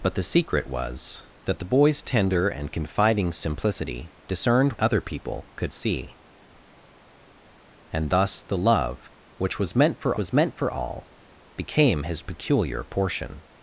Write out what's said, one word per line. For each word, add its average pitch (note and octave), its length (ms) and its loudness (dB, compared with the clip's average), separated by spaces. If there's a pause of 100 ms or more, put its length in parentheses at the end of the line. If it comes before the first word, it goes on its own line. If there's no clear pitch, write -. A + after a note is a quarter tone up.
But - 140 -2
the G2 80 0
secret A#2+ 440 2
was B1 560 -4 (220)
that F#2 140 -2
the F#2 60 -6
boy's C#3+ 360 4
tender F#2+ 460 2
and D2+ 240 -4
confiding G2+ 600 0
simplicity D#2 840 -2 (120)
discerned B2+ 520 2
other A2 220 2
people - 560 -8
could E2 160 -2
see; C2+ 420 -2 (1800)
and D#2 200 -2
thus F#2+ 320 2
the - 160 -2
love, F2 520 0 (280)
which F#2+ 200 -2
was F#2+ 180 -2
meant D3+ 240 2
for - 160 0
was G2 180 -2
meant D#3 240 2
for - 140 -2
all, - 400 -6 (460)
became F2+ 480 2
his E2 180 -2
peculiar D#2 640 -2
portion. D#2 600 -4 (180)